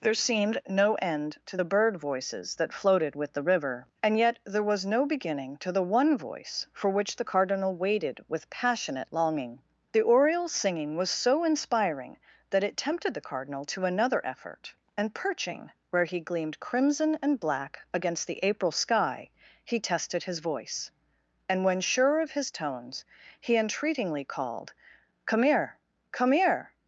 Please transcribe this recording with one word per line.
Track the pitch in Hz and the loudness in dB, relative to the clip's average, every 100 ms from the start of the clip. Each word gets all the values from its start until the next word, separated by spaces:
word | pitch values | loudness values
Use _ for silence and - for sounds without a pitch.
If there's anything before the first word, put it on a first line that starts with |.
There | 220 | 2
seemed | 226 - 220 208 226 - | 2 0 2 2 0 0
no | 196 208 | 4 4
end | 220 180 151 151 - | 4 0 0 -2 -6
to | - | -8
the | 185 175 | -4 2
bird | 196 226 185 | 4 2 0
voices | 143 131 - 107 90 | -4 -4 -4 -8 -8
that | - 160 | -4 -4
floated | - 196 185 151 143 | 2 4 4 2 -2
with | 147 | -4
the | 147 | -2
river, | 147 180 143 123 - _ | 2 2 0 -6 -10 _
and | 214 220 | 2 4
yet | 233 240 | 2 0
there | - 202 | -4 -2
was | 208 208 | 0 0
no | 190 226 285 | 0 0 0
beginning | 294 165 147 135 147 | -2 -2 -4 -6 -8
to | 185 | -2
the | 185 | 0
one | 180 220 302 254 | 2 4 4 2
voice | 135 - - - - | -2 -10 -10 -10 -12
for | - 202 | -2 0
which | 196 202 - | 0 -2 -6
the | |
Cardinal | - 190 190 196 190 | 0 2 2 2 -2
waited | 175 190 208 156 - - | -2 0 0 -2 -6 -6
with | 156 - | -8 -6
passionate | - 247 - - 135 - | -4 -2 -2 -4 -6 -4
longing. | 165 165 156 123 123 _ _ _ | 0 0 0 -4 -10 _ _ _
The | 226 | 2
oriole's | 220 240 294 339 349 | 6 6 6 2 -2
singing | - 196 170 151 160 | -2 0 0 -2 -2
was | 185 | -2
so | - 247 294 339 | 0 2 4 2
inspiring | 302 - 233 196 143 127 - _ _ _ | 0 0 0 2 -2 -8 -18 _ _ _
that | 196 | 0
it | 196 - | 0 -2
tempted | 269 339 392 | -4 -2 -2
the | 170 | -4
Cardinal | - 135 139 139 147 | -6 -8 -6 -8 -6
to | - | -2
another | 185 185 247 254 - | 0 2 2 0 -2
effort, | 131 - - - _ _ - | -8 -14 -14 -20 _ _ -4
and | 214 | -4
perching | - 392 359 - - 151 _ _ | -2 -4 -2 -6 -8 -14 _ _
where | 180 170 | 0 2
he | 180 | -2
gleamed | 160 175 156 151 | -2 -4 -2 -6
crimson | - 247 277 294 311 311 | -4 2 2 2 0 2
and | 285 277 | 0 0
black | 160 135 139 - - | 0 -2 -4 -14 -6
against | 180 175 170 - | -2 -2 -2 -6
the | - | -2
April | 196 208 175 | -2 2 0
sky, | - - 226 156 123 117 _ - _ | 0 0 2 2 -2 -12 _ -20 _
he | - 233 | -4 -4
tested | - 170 - 175 | 0 -2 -2 -4
his | 190 165 | -4 -4
voice, | 165 135 - - - _ _ _ _ _ - | -2 -4 -4 -10 -10 _ _ _ _ _ -2
and | 185 | 2
when | 190 185 | 2 2
sure | 185 - 262 311 | 0 4 4 4
of | 311 | 0
his | 294 269 | -4 -6
tones, | - 151 127 123 - - - - - | -6 -6 -6 -10 -14 -16 -20 -20 -12
he | - 233 | 0 2
entreatingly | 214 - 302 302 190 147 | 2 -2 -2 -2 -2 -4
called: | 135 - 127 117 - _ - - _ _ | -6 -6 -6 -6 -12 _ -20 -20 _ _
"Come | - 220 | -2 2
here! | 262 247 139 - _ _ _ | 4 2 0 -8 _ _ _
Come | - 254 | 0 2
here!" | 294 370 143 - _ | 4 4 0 -4 _